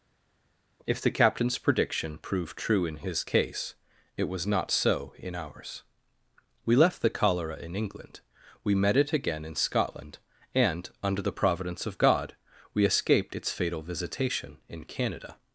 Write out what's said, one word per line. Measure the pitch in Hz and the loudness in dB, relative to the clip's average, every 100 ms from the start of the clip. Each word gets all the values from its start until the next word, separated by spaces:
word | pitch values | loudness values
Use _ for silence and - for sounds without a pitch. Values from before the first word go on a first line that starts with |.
| _ _ _ _ _ _ _ _ - | _ _ _ _ _ _ _ _ -4
If | 120 | 0
the | 127 | 0
captain's | - 117 - 123 - | 4 4 4 -2 0
prediction | - 117 82 - 80 78 | 0 2 0 -2 -6 -8
proved | - 95 85 - | -4 -2 -2 -6
true | - 104 85 | 0 2 2
in | 76 | -4
his | 95 82 | -6 -6
case, | - 110 78 - - - _ _ _ - | 0 0 0 -6 -10 -14 _ _ _ -4
it | 87 | -2
was | 90 92 | -2 0
not | 98 - | 0 0
so | - 117 80 69 - | 0 2 0 -4 -10
in | 92 | -8
ours. | 87 76 - - - _ _ _ _ _ _ _ _ | -6 -8 -10 -14 -14 _ _ _ _ _ _ _ _
We | - 120 | 2 6
left | 175 - | 6 4
the | 113 | -2
cholera | - 104 90 82 73 | 2 2 2 -2 -6
in | 80 | -6
England, | 95 110 - - - _ _ - - | -4 -4 -6 -16 -18 _ _ -20 -6
we | 104 | 0
met | 98 101 113 | 4 4 4
it | 143 | 2
again | 147 90 78 | 0 -2 -4
in | 78 | -6
Scotland, | 78 - 117 92 - 76 - _ _ _ | -4 0 0 0 -4 -14 -16 _ _ _
and, | 131 107 82 - _ | 2 2 0 -8 _
under | 98 98 | -2 0
the | 98 | -2
providence | - 98 85 87 90 | 2 2 2 -4 -4
of | 107 95 | -8 2
God, | 139 78 73 - _ - - | 2 2 -2 -12 _ -20 -4
we | 107 | 2
escaped | 101 - - 127 - | 4 4 4 4 4
its | 95 - | -6 -6
fatal | - 87 80 | -2 -2 -2
visitation | 80 82 87 - 131 - - 73 _ | -6 -6 -6 -2 -2 -2 -8 -14 _
in | 82 | -12
Canada. | 78 - 123 85 - - _ | -10 -4 -4 -4 -10 -18 _